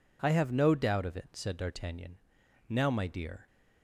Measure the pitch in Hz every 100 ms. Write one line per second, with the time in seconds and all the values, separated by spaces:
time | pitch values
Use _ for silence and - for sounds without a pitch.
0 | _ _ 143 165 135 123 151 156 117 101
1 | 90 92 - - 104 87 90 - 87 85
2 | 90 90 _ _ _ _ _ 113 139 117
3 | 92 90 82 90 - _ _ _